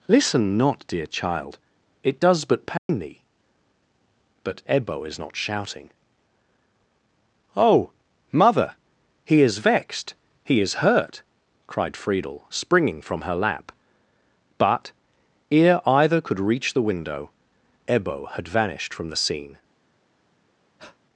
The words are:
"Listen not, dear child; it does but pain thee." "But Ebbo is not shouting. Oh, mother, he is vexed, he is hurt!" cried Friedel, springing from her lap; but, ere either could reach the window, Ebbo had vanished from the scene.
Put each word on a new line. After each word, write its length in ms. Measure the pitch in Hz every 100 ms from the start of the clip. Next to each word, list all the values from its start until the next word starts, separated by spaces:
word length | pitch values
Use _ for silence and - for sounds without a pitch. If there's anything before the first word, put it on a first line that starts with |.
| -
"Listen 500 | 247 - 143 101 101
not, 280 | 139 - -
dear 180 | 87
child; 540 | 78 - 92 82 71 - _ _ _ _
it 220 | 135 135
does 240 | 175 175
but 220 | 139 123 -
pain 340 | - - 127
thee." 200 | 73 65 _ _ _ _ _ _ _ _ _ _ _ _
"But 180 | - 92 -
Ebbo 360 | 135 104 73
is 140 | 78 78
not 160 | 78
shouting. 560 | - - 104 98 73 71 _ _ _ _ _ _ _ _ _ _ _ _ _ _ _ _ -
Oh, 340 | 226 160 90 _ _ _ _
mother, 440 | 147 214 170 82 - _ _ _ _
he 180 | - 156
is 160 | 131 101
vexed, 560 | 202 220 - - - - _ _
he 160 | - 123
is 240 | 98 -
hurt!" 380 | 160 240 - - _ _ _ _ -
cried 300 | - 82 -
Friedel, 500 | - 98 78 71 _
springing 520 | - - 175 143 78
from 220 | - 85
her 120 | 85
lap; 380 | 87 104 80 - _ _ _ _ _ _ _ _ _
but, 360 | 98 120 - _ _ _ _ _ _
ere 300 | 151 170 175 -
either 340 | 135 156 165
could 200 | - 95
reach 340 | 98 127 -
the 140 | 139 107
window, 440 | 90 78 71 73 _ _ _ _ _ -
Ebbo 440 | 113 90 71 71
had 160 | - 85
vanished 440 | 110 104 73 -
from 160 | - 82
the 80 | 76
scene. 420 | - 78 71 73 _ _ _ _ _ _ _ _ _ _ _ _ - _ _